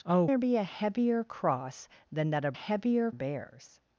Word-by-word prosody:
Oh, 175 0 +4
there 265 +8 +4
be 250 -1 +3
a 215 - +2
heavier 230 +4 0
cross 135 - -3 0.2
Than 155 0 0
that 150 -1 0
a 145 - 0
heavier 230 - 0
bears? 135 - -8
200 Hz, 165 wpm, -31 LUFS, 150-230 Hz, 0.2 s, Oh